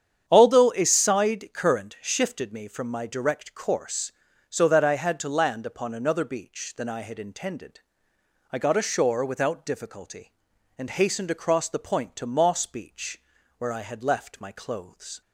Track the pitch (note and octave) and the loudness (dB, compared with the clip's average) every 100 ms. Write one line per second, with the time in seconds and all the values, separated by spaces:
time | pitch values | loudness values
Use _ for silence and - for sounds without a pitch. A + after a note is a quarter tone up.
0 | _ _ _ F#3+ A#3 C4 B3 F#3+ E3+ - | _ _ _ 8 10 8 6 4 2 2
1 | - G3 G#3+ A3 - - F3 A#2 G2+ - | 2 2 0 -2 -10 -2 0 0 -2 -12
2 | - - B3 - A#2 A2 G#2 - B2 A#2+ | -6 -2 -2 -2 -8 -8 -12 -10 -6 -6
3 | A#2 B2+ C3 D3 - - - A#2+ D2+ - | -6 -2 -2 -2 -10 -8 -2 -2 -4 -8
4 | - _ _ _ _ - E3 D#3 D3 C#3+ | -8 _ _ _ _ 2 4 6 4 0
5 | F3 E3 C#3+ D3 D#3 A2+ A2+ - A#2+ A2+ | -4 -4 -4 0 0 -2 -12 -8 -8 -4
6 | C3+ E3 C#3 B2 F2 - - - A#2+ A2+ | -2 -2 -4 -6 -10 -14 -14 -8 -8 -8
7 | G#2+ A2+ G2+ - F#3+ E3 C#2+ - _ _ | -10 -12 -12 -10 -10 -10 -14 -20 _ _
8 | _ _ _ _ _ C3 C#3+ F#3 G#3+ - | _ _ _ _ _ -2 0 0 0 2
9 | C3 A#2 C3+ C3 C#3 E3 - C3+ A#2 G2+ | 2 2 -4 0 -2 -2 -6 -6 -8 -14
10 | F2 G2 - _ _ _ _ - B2+ - | -16 -18 -20 _ _ _ _ -12 -8 0
11 | G3 - F3+ E3+ - E3 - - - F3+ | 0 0 -4 -4 2 0 0 -6 -2 -2
12 | A#2+ - A#2+ C3+ F3 F3 - A#2 F2 - | -2 -8 -4 2 2 2 -6 -10 -14 -12
13 | - - _ _ _ _ A#2+ A2+ G#2 A#2 | -12 -12 _ _ _ _ -6 -6 -10 -4
14 | B2+ C3 - - G2 - - A2 F2+ _ | 0 0 -2 -16 -16 -14 -8 -8 -8 _
15 | - - _ | -16 -16 _